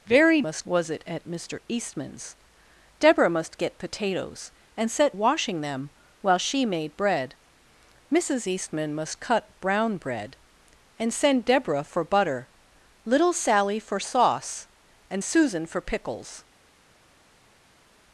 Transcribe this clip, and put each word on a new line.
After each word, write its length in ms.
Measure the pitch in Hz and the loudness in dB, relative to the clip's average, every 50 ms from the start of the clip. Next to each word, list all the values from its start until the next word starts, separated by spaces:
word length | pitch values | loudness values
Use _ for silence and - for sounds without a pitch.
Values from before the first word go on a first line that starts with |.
| _ | _
Very 360 | - 233 277 320 330 320 302 | 4 6 6 8 8 6 4
must 260 | 240 156 156 - - | 2 -2 -6 -8 -4
was 260 | 180 175 175 165 165 | 0 0 0 0 0
it 140 | 151 - - | -6 -8 -6
at 200 | 170 170 151 _ | -8 -8 -8 _
Mister 340 | - 175 165 - - 147 - _ - | -8 -10 -10 -8 -10 -12 -12 _ -6
Eastman's. 680 | 233 233 - - - - 135 131 131 - - - - _ _ _ _ _ _ _ _ _ _ _ _ _ | -6 -6 -6 -8 -10 -10 -10 -10 -12 -14 -16 -18 -18 _ _ _ _ _ _ _ _ _ _ _ _ _
Deborah 320 | - 302 330 320 254 180 | 4 6 6 6 4 2
must 280 | 170 160 160 - - - | 2 0 -4 -6 -6 -6
get 200 | 175 - - _ | -6 -6 -6 _
potatoes, 720 | - 170 - - 214 196 185 147 127 - - - - - _ _ _ _ _ | -14 -12 -8 -6 -4 -2 -2 -4 -4 -6 -10 -16 -18 -18 _ _ _ _ _
and 140 | - 226 226 | -4 -4 -4
set 260 | - - 294 277 | 2 2 2 2
Washing 520 | - 190 208 240 294 - - - 185 160 | 2 2 2 2 2 2 -2 -4 -4 -4
them, 280 | 151 143 139 131 139 147 _ _ _ _ _ _ | -4 -6 -6 -8 -8 -10 _ _ _ _ _ _
while 180 | - 196 180 180 | 2 2 2 2
she 280 | - - - 269 262 | 2 -2 0 0 0
made 300 | 220 185 160 156 156 - | 0 0 -2 -4 -6 -4
bread. 380 | - 202 202 185 147 131 139 - _ _ _ _ _ _ _ _ _ _ _ _ _ _ _ | -2 0 0 2 0 -2 -6 -10 _ _ _ _ _ _ _ _ _ _ _ _ _ _ _
Missus 360 | 277 349 339 - 294 247 - | 0 0 2 0 -4 -2 -2
Eastman 480 | 190 185 185 - - - 156 156 151 147 | -4 -4 -6 -6 -6 -4 -4 -4 -4 -4
must 260 | 156 156 - - _ | -6 -6 -8 -10 _
cut 380 | - - 240 208 - _ _ _ | -2 0 0 -2 -2 _ _ _
brown 360 | - 190 196 208 226 233 208 | -4 -2 0 0 0 -2 -2
bread, 400 | 170 - 139 123 110 104 123 - _ _ _ _ _ _ _ _ _ _ _ _ - | -4 -6 -6 -6 -6 -8 -12 -14 _ _ _ _ _ _ _ _ _ _ _ _ -4
and 140 | 220 233 | -4 -4
send 340 | 220 - - 285 269 247 - | -2 2 2 4 4 4 4
Deborah 380 | - 247 285 262 - 151 139 147 | 4 2 2 2 0 -2 -2 -2
for 200 | - - 180 160 | -2 -4 -4 -2
butter, 440 | - 196 202 196 170 135 123 131 _ _ _ _ _ _ _ _ _ _ _ _ | 2 2 2 2 2 -2 -4 -6 _ _ _ _ _ _ _ _ _ _ _ _
little 280 | 220 247 294 339 359 | 2 4 4 4 4
Sally 480 | 339 - - 277 220 202 202 202 202 214 | 2 0 2 4 4 4 4 2 -2 -4
for 180 | - - 208 196 | -4 -6 -6 -6
sauce, 720 | - - - 254 233 165 120 135 - - - - - _ _ _ _ _ _ _ _ _ | -6 -2 2 4 4 4 4 0 -4 -10 -12 -14 -16 _ _ _ _ _ _ _ _ _
and 140 | 185 196 | -8 -8
Susan 440 | 196 - - 330 311 262 196 160 160 | -6 2 4 4 4 4 0 -4 -6
for 140 | - - 185 | -4 -6 -8
pickles. 640 | - - - - _ - 117 92 - - - - _ _ _ _ _ _ _ _ _ _ _ _ _ _ _ _ _ _ _ _ _ _ _ _ _ _ _ _ _ _ _ _ _ _ | -4 -4 -6 -6 _ -8 -10 -10 -12 -16 -18 -18 _ _ _ _ _ _ _ _ _ _ _ _ _ _ _ _ _ _ _ _ _ _ _ _ _ _ _ _ _ _ _ _ _ _